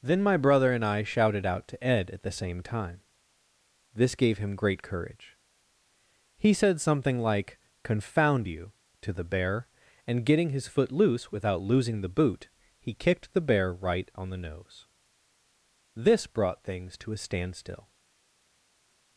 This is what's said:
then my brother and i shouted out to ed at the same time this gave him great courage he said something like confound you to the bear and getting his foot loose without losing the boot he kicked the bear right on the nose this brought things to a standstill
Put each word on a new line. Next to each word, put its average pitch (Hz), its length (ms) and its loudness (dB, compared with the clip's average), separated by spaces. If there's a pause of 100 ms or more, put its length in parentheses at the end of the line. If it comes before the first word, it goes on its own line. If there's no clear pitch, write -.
then 175 200 2
my 202 120 4
brother 135 360 4
and 120 120 0
i 104 200 0
shouted 107 420 2
out 92 220 -2
to - 160 -14
ed 120 260 0
at 95 140 -14
the 95 80 -4
same 90 300 -6
time 92 400 -8 (920)
this 120 220 0
gave 113 240 2
him 101 160 -4
great 95 260 0
courage - 560 -10 (960)
he 214 180 4
said 190 280 2
something 139 380 0
like 107 400 -2 (240)
confound 127 640 0
you 85 260 -10 (300)
to 101 100 -6
the 90 160 -6
bear 95 400 -2 (380)
and 120 180 -2
getting 156 240 2
his 135 200 -6
foot - 220 0
loose 143 400 2
without 101 300 0
losing 113 400 0
the 92 140 -6
boot 135 340 0 (320)
he 117 140 -8
kicked - 400 0
the 180 80 2
bear 98 320 2
right 92 400 -4
on 92 160 -8
the 92 80 -8
nose 80 480 -14 (1080)
this 127 320 4
brought 95 380 -2
things 92 320 -10
to - 160 -10
a 107 60 -6
standstill - 720 -8 (1300)